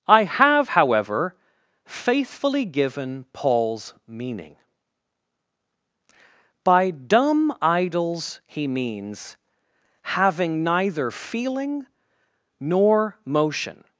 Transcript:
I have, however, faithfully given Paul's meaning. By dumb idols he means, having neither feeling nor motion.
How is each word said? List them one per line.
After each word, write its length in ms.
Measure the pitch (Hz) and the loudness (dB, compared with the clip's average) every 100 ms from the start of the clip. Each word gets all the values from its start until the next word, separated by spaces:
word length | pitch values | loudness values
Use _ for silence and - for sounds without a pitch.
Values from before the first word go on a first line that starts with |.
| - | 6
I 160 | 220 | 4
have, 480 | 190 - 277 294 277 | 4 4 4 4 2
however, 640 | 175 143 110 101 107 175 _ _ _ _ _ | 2 4 2 2 -4 -4 _ _ _ _ _
faithfully 800 | _ - - 269 254 - 285 277 | _ -6 0 0 -2 -4 -2 -2
given 600 | 220 139 139 131 131 131 127 | -2 -2 -2 -4 -10 -10 -14
Paul's 640 | - 143 120 113 110 - _ _ | -4 0 2 0 -4 -12 _ _
meaning. 500 | 113 127 110 78 71 _ _ _ _ _ _ _ _ _ _ _ _ _ _ _ _ _ _ _ _ | -10 -8 -8 -12 -20 _ _ _ _ _ _ _ _ _ _ _ _ _ _ _ _ _ _ _ _
By 280 | - 180 190 | 4 4 2
dumb 680 | 151 123 220 285 302 311 - | -4 0 2 4 2 0 0
idols 800 | 160 175 185 170 170 170 - - _ | 0 0 0 -2 -2 -4 -10 -14 _
he 220 | - 143 | -6 -4
means, 680 | 131 123 107 101 104 - - _ _ _ _ _ _ | -4 -4 -6 -10 -12 -16 -20 _ _ _ _ _ _
having 600 | - 175 196 165 170 160 | -8 0 0 2 -2 0
neither 460 | 165 175 196 151 123 | 0 0 0 -2 -4
feeling 760 | - - 233 254 262 277 285 262 _ _ _ _ _ _ _ | -6 -8 -6 -4 -4 -4 -6 -10 _ _ _ _ _ _ _
nor 580 | 143 180 208 214 214 - | -2 2 4 4 0 -8
motion. 640 | - 151 151 143 - 78 _ | -2 0 0 -2 -10 -14 _